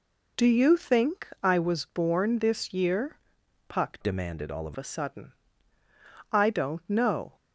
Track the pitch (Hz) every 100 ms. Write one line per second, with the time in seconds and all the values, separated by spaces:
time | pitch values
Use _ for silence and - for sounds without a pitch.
0 | _ _ _ - 240 233 269 339 - 233
1 | 262 370 - - 190 180 170 165 - -
2 | 165 170 208 233 226 220 - 185 180 185
3 | 285 - _ _ _ _ _ - 143 -
4 | 104 92 87 80 76 76 78 76 - -
5 | 143 - 120 _ _ _ _ _ _ _
6 | - - - 208 208 196 139 165 - 208
7 | 240 143 - _ _